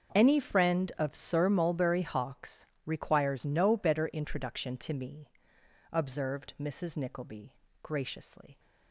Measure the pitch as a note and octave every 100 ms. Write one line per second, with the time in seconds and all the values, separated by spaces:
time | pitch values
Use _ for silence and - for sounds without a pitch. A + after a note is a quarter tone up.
0 | _ G3 B3 D4 - G3 F3 F3 F#3 -
1 | D3+ - - E3 F#3 G3 E3+ F3 F3 F3
2 | E3 C3+ B2+ - - - - _ - D#3+
3 | - D3+ C#3+ C3+ D3 D3 G3 A3+ E3+ D#3
4 | D#3 D#3 - - B2 - B2+ B2 - C#3+
5 | C3 D3 D3 _ _ _ _ _ _ E3
6 | C#3 C3 C3 C#3 - - D3 - F3 D#3+
7 | B2+ - C3 G#2+ G#2 _ _ _ - D3+
8 | B2+ - - - - - _ _ _